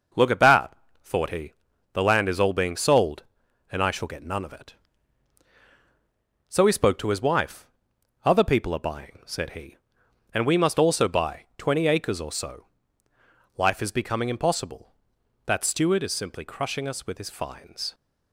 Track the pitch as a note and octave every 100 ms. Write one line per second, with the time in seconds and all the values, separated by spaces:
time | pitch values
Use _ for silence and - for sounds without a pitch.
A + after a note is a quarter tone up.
0 | _ - B2 G#2 C3 B2 - _ _ _
1 | - F#2 D#2 E2 D2 _ _ _ _ F#2+
2 | G2 G#2+ G2 F2+ G2 F#2 F2+ F2 - C#3
3 | E2+ D2 _ _ _ _ _ F#2+ F#2+ -
4 | F2 E2+ E2 G2 E2+ - - _ _ _
5 | _ _ _ _ _ _ _ _ _ _
6 | _ _ _ _ _ - G3 - G#2+ F#2
7 | A2 G2 C3 D#3+ D#2 - _ _ _ _
8 | _ _ C3+ F#3 - C3 F2+ E2 D#2+ D2
9 | C#2 - - - D#2+ F2 C#2+ _ _ _
10 | _ _ _ A2 A#2 F3 E3 - D#3+ -
11 | G#2 F2 D#2 - _ - - C#3+ D#3 D#3+
12 | - F2+ D#2 - D2 B1 _ _ _ _
13 | _ _ _ _ _ - F#2+ G2 G#2 B2+
14 | - A2+ A#2+ A#2+ D#3+ - E2+ C#2+ - _
15 | _ _ _ _ - G2+ - - D#3+ F#3+
16 | B2+ - F#2+ - D#2+ - C#3 - C#3 B2+
17 | - - G2+ - C#2 - - - - -
18 | _ _ _